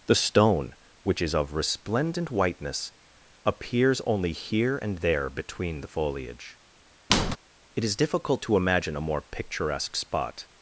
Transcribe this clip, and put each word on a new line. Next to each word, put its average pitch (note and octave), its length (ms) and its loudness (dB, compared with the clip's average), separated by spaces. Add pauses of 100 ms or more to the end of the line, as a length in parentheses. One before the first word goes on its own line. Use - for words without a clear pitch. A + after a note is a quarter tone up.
The A#2 80 8
stone, F#2 580 4 (300)
which F#2+ 180 0
is D#2+ 140 0
of D2 180 0
resplendent C#3+ 760 -2
whiteness, F#2 600 -2 (540)
appears B2 560 0
only F2+ 320 0
here A#2 480 -2
and G2 180 -4
there D2+ 300 2
between D#2+ 520 -6
the - 80 -12
foliage. C#2 720 -6 (1160)
It A2+ 80 0
is G#2 120 -2
difficult D#3 480 0
to G#2+ 120 4
imagine F2+ 400 2
a D2 60 -2
more D2+ 200 0
picturesque - 760 -4
spot. - 520 -6 (140)